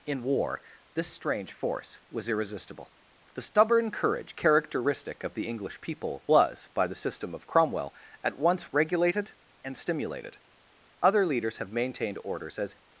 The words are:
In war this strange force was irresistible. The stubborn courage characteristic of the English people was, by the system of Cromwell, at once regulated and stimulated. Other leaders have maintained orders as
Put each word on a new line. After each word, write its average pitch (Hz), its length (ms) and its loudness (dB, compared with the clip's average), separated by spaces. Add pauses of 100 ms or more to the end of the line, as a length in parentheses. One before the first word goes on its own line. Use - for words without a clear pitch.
In 139 200 -4
war 110 400 0 (320)
this 127 120 -2
strange 110 460 -4
force - 560 -4
was 107 180 -4
irresistible. 101 640 -4 (440)
The 127 60 -6
stubborn 220 500 4
courage 98 440 -2
characteristic 143 880 2
of 87 120 -4
the 98 120 -2
English 101 320 -6
people 80 480 -6
was, 107 460 4
by 92 140 2
the 90 80 -6
system 98 400 -4
of - 120 -14
Cromwell, 107 460 2 (300)
at 120 140 -2
once 175 360 0
regulated 175 600 2 (300)
and 135 140 -8
stimulated. 82 640 -4 (600)
Other 196 240 4
leaders 117 340 0
have 98 120 -8
maintained 117 520 -2
orders 85 340 -6
as 104 180 -4 (240)